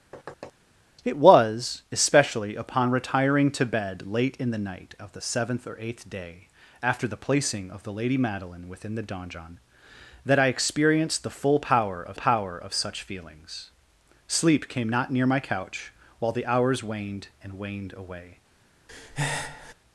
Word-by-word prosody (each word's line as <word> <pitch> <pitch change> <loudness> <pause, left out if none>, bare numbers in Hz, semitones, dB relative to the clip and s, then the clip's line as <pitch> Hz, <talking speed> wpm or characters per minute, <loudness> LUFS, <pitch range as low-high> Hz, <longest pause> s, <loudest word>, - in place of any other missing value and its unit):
It 245 - -3
was, 125 - +7
especially, 115 -8 +4
upon 125 +2 -1
retiring 135 +2 +2
to 140 -1 0
bed 100 -5 -4
late 120 +6 -1
in 125 -3 -3
the 110 - -4
night 95 -2 -9
of - - -17
the - - -15
seventh 120 +1 -3
or - - -11
eighth 115 +1 -10
day 90 -2 -13 0.3
after - - 0
the - - -9
placing 135 -9 -2
of 100 -1 -16
the 105 - -10
lady 120 +6 -2
Madeline 95 -7 -5
within 100 +4 -11
the 115 - -5
donjon, 90 -4 -13 0.7
that 140 +1 +5
I 135 - +6
experienced 155 +5 +2
the - - -6
full 145 +1 +1
power 100 -10 0
of 95 +2 -14
power 95 -3 0
of - - -9
such - - -2
feelings. 80 -4 -13 0.6
Sleep 160 -5 +3
came 120 -4 -4
not 120 +4 -1
near 130 0 +1
my 130 +1 +3
couch, 95 -9 -7 0.3
while 115 -1 -2
the 120 +1 -5
hours 125 +1 +1
waned 100 -3 -9
and 100 -1 -15
waned 100 -1 -10
away. 90 -2 -16
115 Hz, 155 wpm, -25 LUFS, 95-130 Hz, 0.7 s, was